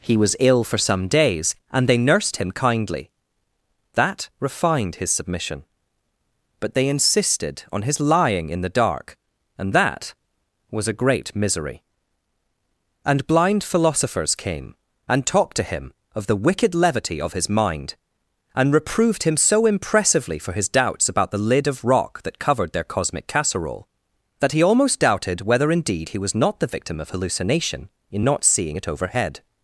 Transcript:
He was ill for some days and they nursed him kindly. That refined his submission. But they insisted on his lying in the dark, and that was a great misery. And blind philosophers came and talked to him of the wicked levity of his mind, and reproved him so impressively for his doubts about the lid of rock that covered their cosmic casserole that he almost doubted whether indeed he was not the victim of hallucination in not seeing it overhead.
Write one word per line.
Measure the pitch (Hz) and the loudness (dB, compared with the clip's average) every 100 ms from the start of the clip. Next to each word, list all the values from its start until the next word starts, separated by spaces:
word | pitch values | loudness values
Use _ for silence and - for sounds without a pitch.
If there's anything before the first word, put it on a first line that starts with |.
He | - 110 | 2 4
was | 104 - | 4 4
ill | 127 127 | 4 4
for | 113 110 | 2 -2
some | - 95 92 | 0 0 0
days | 147 147 85 78 - _ | 2 2 0 -4 -6 _
and | 131 127 | 0 2
they | 120 | 2
nursed | 123 190 - - | 4 2 0 -4
him | 92 | -6
kindly. | - 127 113 101 73 67 _ _ _ _ _ _ _ _ | -2 0 0 -2 -6 -8 _ _ _ _ _ _ _ _
That | - 151 - - _ | 0 0 -2 -14 _
refined | 139 - 170 156 95 | -6 0 0 2 -2
his | - 90 | -4 -4
submission. | - - 87 - 71 - _ _ _ _ _ _ _ _ _ | -4 -4 -6 -6 -10 -12 _ _ _ _ _ _ _ _ _
But | 107 | -4
they | 131 135 | 0 0
insisted | 143 - 214 - - 78 69 - | 2 2 2 0 -2 -4 -8 -8
on | 107 | -4
his | 113 147 | -2 0
lying | 147 165 151 95 80 | 2 4 2 0 -2
in | 87 | -4
the | 90 | -2
dark, | 123 110 71 - - _ _ _ - | 2 0 0 -10 -20 _ _ _ -8
and | 98 | 0
that | 147 165 - - - _ _ _ _ _ | 2 0 -4 -14 -18 _ _ _ _ _
was | 110 104 | -4 -4
a | 107 | 0
great | 127 113 57 | 0 0 -2
misery. | 101 104 87 73 - _ _ _ _ _ _ _ _ _ _ _ _ | -2 -2 -2 -4 -10 _ _ _ _ _ _ _ _ _ _ _ _
And | 147 143 - | -2 0 2
blind | 160 180 208 | 2 4 0
philosophers | - 180 160 143 135 - 76 | 0 2 2 0 -2 -2 -4
came | - 101 76 64 - _ _ - | -4 -4 -6 -10 -18 _ _ -2
and | 131 | -2
talked | - 196 190 - | 2 0 0 -2
to | 101 | -4
him | 76 67 _ _ | -6 -10 _ _
of | 110 101 | -8 -2
the | |
wicked | 104 127 190 220 | 0 2 2 0
levity | 170 175 127 - 80 | 2 0 0 -6 -6
of | 82 | -6
his | 95 82 | -4 -2
mind, | 107 104 78 67 - _ _ _ _ _ | 0 0 -2 -10 -16 _ _ _ _ _
and | - 135 | 0 2
reproved | 151 151 - 226 208 | 2 2 0 2 2
him | 165 156 | 0 2
so | - 208 | 2 4
impressively | 226 202 - 214 202 160 - 76 | 2 0 0 2 2 0 -2 -8
for | - | -4
his | 101 101 | -4 0
doubts | 131 120 - - | 2 2 0 -2
about | 101 92 | 0 0
the | 101 | 0
lid | 107 131 143 | 2 2 2
of | 131 | -2
rock | 117 127 - - | 2 2 2 -8
that | - _ | -12 _
covered | - 131 85 | 0 0 0
their | 87 | -4
cosmic | - - 90 85 - | -4 -2 -2 -4 -2
casserole | 147 147 95 78 53 - _ _ _ _ _ | -2 0 -2 -4 -8 -14 _ _ _ _ _
that | 139 | 0
he | 156 | 4
almost | 175 240 277 - | 4 6 4 4
doubted | 135 101 - 90 | 2 2 -2 -4
whether | 98 123 151 | 2 2 4
indeed | 170 147 85 80 | 0 0 -4 -4
he | 101 | -6
was | 98 | -4
not | 110 170 - | 0 0 0
the | 143 | -4
victim | - - 78 | -4 -8 -8
of | 80 | -6
hallucination | 92 90 - 92 160 - 65 - _ _ | -6 -4 -4 -2 -2 -2 -8 -14 _ _
in | 101 | -2
not | 117 143 | 0 2
seeing | - - 80 | 0 0 -2
it | 76 - | -6 -6
overhead. | 73 90 123 92 65 _ _ | -4 -2 -2 -4 -6 _ _